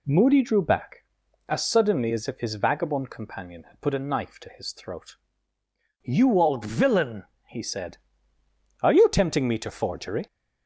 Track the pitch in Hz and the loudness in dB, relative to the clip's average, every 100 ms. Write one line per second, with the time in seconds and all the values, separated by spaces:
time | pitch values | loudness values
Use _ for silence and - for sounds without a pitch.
0 | - 151 254 277 247 214 160 90 - - | 2 4 6 4 4 0 2 -2 -2 -20
1 | _ _ _ _ - 156 - 226 208 170 | _ _ _ _ -8 -6 0 2 2 2
2 | 117 117 110 - 113 104 117 143 151 143 | 0 -2 -4 -6 -6 -2 -2 0 -2 -4
3 | 131 - 107 - 87 85 - _ 143 135 | -6 -10 -12 -12 -14 -16 -20 _ -4 -4
4 | 139 131 - - - - - - - 85 | -4 -4 -6 -14 -20 -16 -16 -14 -12 -12
5 | - - _ _ _ _ _ _ _ _ | -14 -20 _ _ _ _ _ _ _ _
6 | - 139 262 190 160 131 104 117 269 202 | -2 2 4 4 2 0 -4 0 2 2
7 | 135 107 - _ _ 123 - 101 87 - | 0 -6 -14 _ _ -10 -8 -8 -10 -14
8 | _ _ _ _ _ _ _ _ 135 285 | _ _ _ _ _ _ _ _ 2 4
9 | 453 - 175 147 127 110 107 - 101 85 | 4 4 0 0 0 -2 -6 -6 -6 -4
10 | - 107 202 _ _ _ | -6 -6 -6 _ _ _